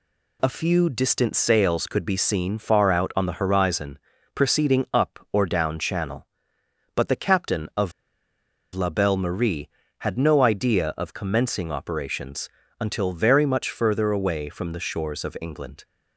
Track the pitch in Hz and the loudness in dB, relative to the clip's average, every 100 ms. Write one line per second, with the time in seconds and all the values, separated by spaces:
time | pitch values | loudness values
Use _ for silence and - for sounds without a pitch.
0 | _ _ _ _ 131 - 165 175 175 117 | _ _ _ _ -2 0 2 4 2 0
1 | 131 - 120 - - 110 95 85 - 104 | -2 2 0 0 2 4 4 2 -2 -2
2 | 85 95 - 98 90 110 - 107 101 87 | -2 -2 0 0 -2 -4 2 4 4 2
3 | 92 - 90 82 95 98 95 - 71 69 | 0 0 -2 -2 0 2 2 -2 -8 -12
4 | _ _ _ - 135 - 147 131 - 123 | _ _ _ -2 0 2 2 0 2 0
5 | 98 - - 104 95 90 80 80 - 92 | 0 -6 -2 0 2 0 0 -2 -4 -4
6 | 76 71 _ _ _ _ _ _ _ - | -4 -8 _ _ _ _ _ _ _ -2
7 | 113 131 - 185 - 85 78 - 98 - | 0 -2 2 0 2 -4 -2 -2 -2 -4
8 | _ _ _ _ _ _ _ 92 90 82 | _ _ _ _ _ _ _ -4 -2 2
9 | 101 98 90 92 117 78 71 _ _ _ | 2 2 0 0 -2 -2 -8 _ _ _
10 | 107 98 147 147 123 101 123 101 78 - | -6 0 2 4 4 2 0 2 0 -4
11 | 87 - 98 110 127 - 82 71 78 80 | -8 -6 -2 0 0 -4 -4 -6 -4 -4
12 | 69 - 69 71 - _ _ _ 110 - | -4 -8 -8 -10 -14 _ _ _ -6 -2
13 | 95 85 110 139 147 131 - - 113 104 | -2 0 4 4 4 0 -4 -2 0 2
14 | 107 104 95 80 73 - 87 85 - 85 | 0 0 0 -2 -6 -6 -6 -6 -6 -4
15 | 78 73 76 - 82 73 67 71 - _ | -4 -4 -6 -6 -8 -8 -12 -12 -20 _
16 | _ | _